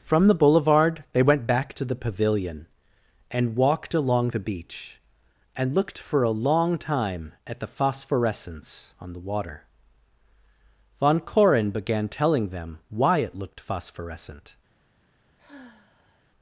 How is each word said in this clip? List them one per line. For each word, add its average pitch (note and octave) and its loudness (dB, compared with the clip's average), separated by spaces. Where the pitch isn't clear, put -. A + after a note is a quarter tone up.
From E3+ 4
the G#3 6
boulevard D#3 4
they B2 4
went C3 4
back B2 -2
to C3+ -4
the B2+ -4
pavilion G2 -2
and A#2+ -2
walked C#3 0
along B2 2
the A#2 -4
beach, - -10
and C3 -2
looked F#3+ -2
for C#3 0
a A2+ 2
long D#3 0
time F#2+ -4
at A#2+ -10
the G#2+ -8
phosphorescence - -4
on F2+ -12
the F2+ -12
water. F#2+ -6
Von D3+ 4
Koren D3+ 4
began G#2+ -2
telling D3 0
them E2 -10
why C3+ 0
it G2+ -4
looked G2 -12
phosphorescent. E2+ -10